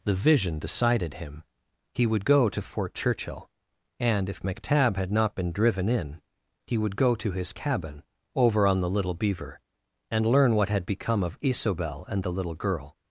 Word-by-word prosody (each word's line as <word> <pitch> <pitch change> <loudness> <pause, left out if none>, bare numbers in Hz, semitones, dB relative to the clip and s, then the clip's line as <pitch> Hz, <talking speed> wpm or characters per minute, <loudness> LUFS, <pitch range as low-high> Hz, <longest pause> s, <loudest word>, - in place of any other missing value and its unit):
The 100 - 0
vision 95 - +3
decided 90 +2 +2
him. 80 -3 -11 0.5
He 120 - +2
would 110 -3 -1
go 140 -5 +5
to - - -5
Fort - - -6
Churchill, - - -3 0.5
and 105 -5 +1
if 95 - -8
McTabb 120 +5 +1
had 95 0 -3
not 110 0 +1
been 90 -2 -3
driven 100 -1 +1
in 85 -10 -2 0.5
he 120 - -1
would 105 -2 -2
go 125 +1 +3
to 110 -2 -3
his 90 0 -2
cabin, 85 - -4 0.3
over 115 -5 +3
on 95 -1 +3
the 90 -1 -1
Little 90 -2 -1
Beaver, 95 -2 -4 0.5
and 110 0 0
learn 125 0 +5
what 105 -2 +2
had 100 -4 -1
become 100 +2 -1
of 85 -2 -4
Isobel 90 - 0
and 100 -3 -3
the 90 - -3
little 90 -2 -4
girl. 80 -5 -4
100 Hz, 185 wpm, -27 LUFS, 90-115 Hz, 0.5 s, go